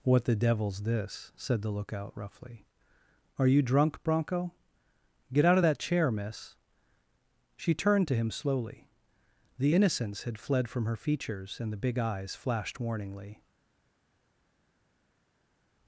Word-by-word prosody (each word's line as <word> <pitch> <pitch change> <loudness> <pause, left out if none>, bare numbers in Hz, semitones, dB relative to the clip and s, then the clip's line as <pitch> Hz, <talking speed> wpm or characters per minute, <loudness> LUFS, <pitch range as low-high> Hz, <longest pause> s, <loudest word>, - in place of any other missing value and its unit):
"What 125 -1 +5
the 120 - +3
devil's 105 -3 +1
this?" 110 -1 -3
said 115 -4 -1
the 110 - -3
lookout, 105 0 -6
roughly. 105 +2 -13 0.7
"Are 130 - +4
you 140 +2 +7
drunk, 145 +4 +3
Bronco? 170 +2 -1 0.8
Get 145 +2 +5
out 180 +2 +7
of 180 - +5
that 155 -3 +4
chair, 170 -6 +2
miss." 105 0 -7 1.0
She 165 - +1
turned 200 +1 +3
to 130 - +2
him 115 -1 0
slowly. 130 -4 -4 0.7
The 145 +5 +3
innocence 125 - +2
had 120 -3 -6
fled 125 +1 0
from 115 0 -3
her 115 0 -2
features 110 -10 -4
and 110 -2 -3
the 105 - -5
big 125 +4 -2
eyes 105 -5 -3
flashed 120 0 -4
warningly. 105 -3 -7
120 Hz, 135 wpm, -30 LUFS, 105-145 Hz, 1.0 s, you